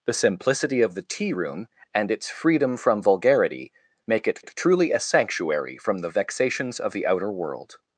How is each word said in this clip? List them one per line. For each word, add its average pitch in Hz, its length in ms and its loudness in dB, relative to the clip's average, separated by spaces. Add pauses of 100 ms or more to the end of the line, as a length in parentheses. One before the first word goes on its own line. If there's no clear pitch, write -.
The 120 60 0
simplicity 127 680 0
of 95 140 2
the 92 80 -8
tea 208 280 -6
room 90 380 -4 (260)
and 107 160 0
its - 200 -4
freedom 135 480 0
from 107 260 2
vulgarity 98 720 2 (340)
make 113 220 0
it - 160 -6
it - 160 -20
truly 180 360 2
a 117 80 2
sanctuary 76 760 0
from 101 220 -2
the 87 100 -6
vexations 120 720 -4
of 107 140 -6
the 92 120 -6
outer 92 260 0
world. 78 480 -8 (180)